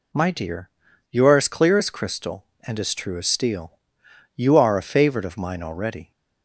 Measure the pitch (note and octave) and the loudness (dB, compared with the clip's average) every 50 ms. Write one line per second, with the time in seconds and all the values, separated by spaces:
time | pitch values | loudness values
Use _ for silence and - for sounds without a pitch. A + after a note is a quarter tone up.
0 | _ _ _ C#3 D#3+ F#3 F3 - G#2+ F2 E2+ F2 F#2 _ _ _ _ _ _ _ | _ _ _ -2 -2 -2 -2 -6 -8 -8 -8 -10 -12 _ _ _ _ _ _ _
1 | _ _ - A#2+ B2+ C#3 D3 C#3 - - - - D#3+ E3+ G3 G#3 G3+ - - - | _ _ 0 4 6 6 6 6 4 -2 0 2 2 4 4 2 0 -4 -8 -8
2 | A2 F#2+ - - - F2+ F2 G2 _ _ _ _ - - A2+ G#2+ G2 - - - | -8 -8 -8 -8 -10 -10 -10 -10 _ _ _ _ -10 -8 -6 -6 -6 -6 -8 -8
3 | - G2+ F2+ F2 E2+ - - - B2+ A#2+ G#2+ F2+ E2 D#2+ _ _ _ _ _ _ | -8 -8 -8 -6 -4 -4 -2 -2 -2 -2 -2 -4 -8 -14 _ _ _ _ _ _
4 | _ _ - _ _ _ _ - B2 C3+ D3 D#3 B2+ A2 G#2 F#2+ - - - C#3 | _ _ -20 _ _ _ _ 0 2 6 6 6 6 6 2 0 -2 0 2 2
5 | D3 D3 C3+ A2+ F#2 F2+ F2 A2 F#2 F2 F#2 F2 E2+ D#2+ D#2+ F2 G#2 A2+ - - | 4 4 2 -4 -6 -6 -8 -8 -8 -8 -6 -8 -8 -10 -8 -6 -8 -8 -8 -10
6 | - _ _ _ _ _ _ _ | -16 _ _ _ _ _ _ _